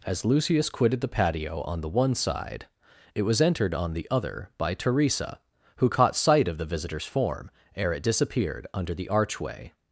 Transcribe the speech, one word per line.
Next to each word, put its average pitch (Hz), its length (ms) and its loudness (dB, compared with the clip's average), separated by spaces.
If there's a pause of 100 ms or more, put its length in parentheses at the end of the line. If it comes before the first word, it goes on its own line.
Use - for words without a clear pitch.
As 92 200 -4
Lucius 147 440 2
quitted 120 320 2
the 120 60 -2
patio 80 540 0
on 85 200 -4
the 78 80 -4
one 123 260 2
side, - 500 -4 (480)
it 107 100 -2
was 110 180 2
entered 120 320 4
on 80 200 -2
the 80 160 -4
other 92 480 -4
by 82 160 0
Teresa, - 640 0 (380)
who 127 120 4
caught - 260 4
sight 151 320 4
of 82 100 -4
the 80 80 -4
visitor's 78 400 -6
form - 460 -2 (240)
ere 92 180 -2
it 76 100 -6
disappeared 107 720 0
under 87 200 -4
the 85 160 -6
archway. 98 640 -2 (180)